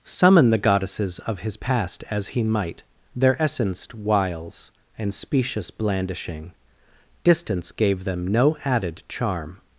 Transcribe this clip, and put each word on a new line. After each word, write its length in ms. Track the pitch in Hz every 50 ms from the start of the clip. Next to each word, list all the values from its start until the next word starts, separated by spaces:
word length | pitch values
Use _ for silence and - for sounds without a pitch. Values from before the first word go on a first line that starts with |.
| _
Summon 460 | - - - 180 185 190 175 135 117
the 80 | 110
goddesses 600 | 107 - 104 98 98 95 92 - - 104 92 85 -
of 220 | - - 104 90
his 160 | - 110 95
past 480 | - - 127 127 120 95 87 - - - -
as 180 | 107 104 98 -
he 140 | - 123 110
might, 400 | 110 110 107 92 85 - - _ _ _ _ _ _ _
their 200 | 127 127 160 - -
essenced 540 | 160 147 - - 117 98 90 - - - -
wiles 760 | 110 104 104 107 101 95 92 85 80 82 85 - - - - _ _ _ _ _
and 160 | - 110 101 98
specious 580 | - - _ - 131 123 - - 107 92 -
blandishing, 840 | _ - 110 104 98 95 92 90 90 - - - 80 78 78 87 _ _ _ _ _ _ _ _ _ _ _ _ _ _ _
distance 500 | 170 170 - - - 101 90 82 - -
gave 320 | - 113 101 98 92 92
them 200 | 98 90 90 87
no 320 | 90 104 113 127 151 - - -
added 400 | 139 131 113 95 87 85 - - -
charm. 500 | - - 123 107 92 85 78 76 87 - _ _ _